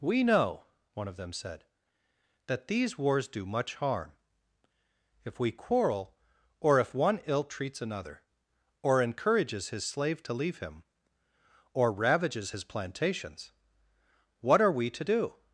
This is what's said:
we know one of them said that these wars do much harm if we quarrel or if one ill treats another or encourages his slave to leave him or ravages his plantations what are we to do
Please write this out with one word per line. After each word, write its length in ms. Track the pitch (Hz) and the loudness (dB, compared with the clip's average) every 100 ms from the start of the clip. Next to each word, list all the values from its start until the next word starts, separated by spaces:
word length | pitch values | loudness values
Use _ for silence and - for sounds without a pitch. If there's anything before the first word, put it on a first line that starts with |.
we 220 | 139 247 | 2 2
know 400 | 240 208 104 85 _ _ _ | 4 4 4 -2 _ _ _
one 120 | - 101 | -8 -8
of 80 | |
them 160 | 92 90 | -8 -10
said 340 | 87 92 80 _ _ _ _ _ _ _ _ - | -8 -10 -12 _ _ _ _ _ _ _ _ -6
that 200 | 127 - | -6 -2
these 300 | 226 247 - | -2 -2 0
wars 300 | 139 139 127 | 2 2 0
do 180 | 110 | -8
much 300 | 95 113 - | -4 -4 -4
harm 420 | - 143 107 76 _ _ _ _ _ _ _ _ _ _ _ | -4 -2 -2 -6 _ _ _ _ _ _ _ _ _ _ _
if 160 | 117 - | -14 -2
we 120 | 120 | -4
quarrel 680 | - - 247 190 101 95 _ _ _ _ _ | -4 -2 0 0 -2 -8 _ _ _ _ _
or 200 | 156 139 | 4 4
if 160 | 113 | 4
one 240 | 127 170 214 - | 2 0 0 -2
ill 160 | 143 | -2
treats 400 | 143 - 135 - | -2 -6 -8 -6
another 400 | 117 104 85 73 _ _ _ _ _ _ | -8 -8 -10 -16 _ _ _ _ _ _
or 180 | 139 131 | 2 4
encourages 680 | 120 113 208 226 143 104 - | 4 0 2 2 0 -4 -6
his 160 | 107 | -6
slave 380 | - - 147 160 | -6 -4 -2 -4
to 100 | - | -6
leave 240 | 123 165 - | -4 -4 -6
him 280 | 82 78 - _ _ _ _ _ _ _ _ | -10 -12 -20 _ _ _ _ _ _ _ _
or 180 | 135 120 | 2 2
ravages 600 | 98 113 165 170 113 98 | 4 2 4 2 -4 -6
his 140 | 104 | -10
plantations 880 | - 110 92 90 165 185 78 76 - _ _ _ _ _ _ _ _ _ | -8 -6 -6 -2 -2 -2 -10 -14 -20 _ _ _ _ _ _ _ _ _
what 200 | 117 180 | 4 6
are 100 | 214 | 6
we 200 | 135 120 | 4 -2
to 120 | - | -2
do 340 | 156 226 156 - _ | -2 0 0 -8 _